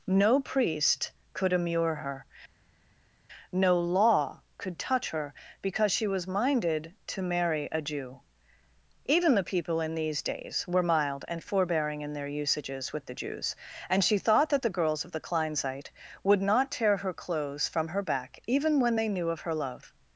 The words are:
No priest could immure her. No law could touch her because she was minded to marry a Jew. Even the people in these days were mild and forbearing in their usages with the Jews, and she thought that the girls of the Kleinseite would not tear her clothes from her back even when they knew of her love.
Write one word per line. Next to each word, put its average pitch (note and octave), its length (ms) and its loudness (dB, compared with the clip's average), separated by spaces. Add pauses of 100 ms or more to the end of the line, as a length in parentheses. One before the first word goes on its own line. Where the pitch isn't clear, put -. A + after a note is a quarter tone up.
No G3+ 320 6
priest F#3 720 0 (220)
could F#3 200 0
immure E3+ 400 2
her. C#3 320 -6 (1300)
No F3+ 300 4
law F3 640 2 (160)
could F#3 180 -6
touch - 320 -2
her D3+ 240 -4 (300)
because G3 280 0
she - 160 -2
was F#3+ 200 -2
minded F#3 680 0 (140)
to - 160 -6
marry F3 500 0
a D#3+ 80 -2
Jew. C#3+ 400 -8 (840)
Even E4 260 4
the G3+ 180 2
people E3 300 0
in D#3+ 140 -2
these D#3 260 -2
days - 460 -6
were F3+ 160 2
mild D3+ 440 0
and E3+ 160 -6
forbearing D#3+ 600 0
in D3 100 -6
their C#3+ 160 -6
usages C#3+ 640 -4
with D3+ 140 -8
the B2+ 80 -10
Jews, - 400 -8 (340)
and F#3+ 160 2
she G#3 140 2
thought A#3+ 320 4
that C#4 120 2
the - 160 -2
girls D#3 280 0
of D3 80 -12
the D#3+ 80 -4
Kleinseite D3+ 680 -4 (320)
would G3 200 4
not A3 280 2
tear G#3 280 2
her F#3+ 160 -4
clothes D3 560 -4
from E3 180 -2
her F3 140 -2
back C3+ 440 -4
even C#4+ 360 2
when A#3 160 2
they A3 120 0
knew F3+ 220 0
of E3 120 -4
her E3 120 -2
love. C3 400 -6 (220)